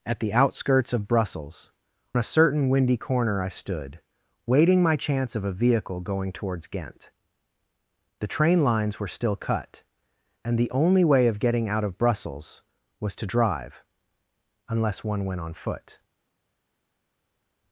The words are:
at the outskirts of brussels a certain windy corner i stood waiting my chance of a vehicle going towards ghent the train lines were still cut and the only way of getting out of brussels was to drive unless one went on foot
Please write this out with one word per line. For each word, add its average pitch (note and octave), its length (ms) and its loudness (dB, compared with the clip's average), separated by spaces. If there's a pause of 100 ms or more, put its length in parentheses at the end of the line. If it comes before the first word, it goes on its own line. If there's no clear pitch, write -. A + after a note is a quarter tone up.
at A2+ 160 -6
the G#2 140 -2
outskirts C3 600 2
of G#2 140 -2
brussels E2+ 640 -2 (440)
a A#2 60 2
certain D3+ 440 4
windy B2+ 300 2
corner A2+ 440 0
i F#2 60 -2
stood D#2 540 -6 (440)
waiting E3 380 4
my D#3 140 2
chance C3+ 360 -2
of G2 120 -2
a G2 60 0
vehicle G2+ 500 0
going F#2+ 320 -4
towards F#2 340 -6
ghent - 420 -10 (1080)
the G#2+ 80 -4
train D#3+ 380 2
lines G#2+ 340 0
were G2 80 -4
still G#2+ 300 -2
cut - 460 -6 (600)
and A#2 140 -2
the A#2+ 140 0
only F3 340 2
way C3 220 6
of G#2 120 0
getting A#2 300 0
out G#2 160 0
of F#2 120 -6
brussels F2+ 680 -2 (360)
was G#2 160 -4
to A2 100 -6
drive F2+ 600 -2 (800)
unless A2+ 380 -2
one G#2 180 -2
went F#2 160 -4
on E2 140 -6
foot - 460 -10 (1700)